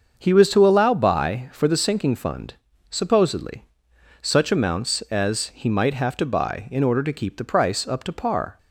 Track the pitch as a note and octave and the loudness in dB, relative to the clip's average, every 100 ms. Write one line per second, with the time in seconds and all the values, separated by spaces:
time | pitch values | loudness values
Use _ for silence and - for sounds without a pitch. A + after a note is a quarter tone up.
0 | _ _ F#3 F#3+ G3 G#3 G3 G3 A3+ G#3 | _ _ 4 6 6 6 6 6 2 2
1 | G#2 E2+ D2 A2 B2+ - D3+ D#3+ - G#3 | 2 2 -2 -4 -10 -2 0 0 0 0
2 | D3 A#2 E2+ C2 A1+ - _ _ _ - | -2 -2 -4 -8 -14 -18 _ _ _ -8
3 | F#3 A3 E3+ F2 - - _ _ _ _ | 0 2 2 -2 -10 -14 _ _ _ _
4 | _ _ - C#3+ D#3 F#3+ G2 E2+ A#2+ - | _ _ 0 0 2 0 0 -2 -4 -6
5 | - G#2 G2 G#2+ - - A#2+ G#2 B2 C3+ | -4 -2 -2 -2 -8 -6 -2 0 0 -2
6 | B2+ - D3 F#2+ - - G#2+ B2+ C3+ A#2+ | -4 -4 -4 -2 -2 -6 -8 -2 -2 -2
7 | C#3+ C#3+ G2 - - F#3+ G2 G2 - C3 | -4 -6 -8 -8 -2 0 0 -2 -4 -6
8 | - - A#3+ C3 - - _ | -6 -6 -4 -4 -6 -12 _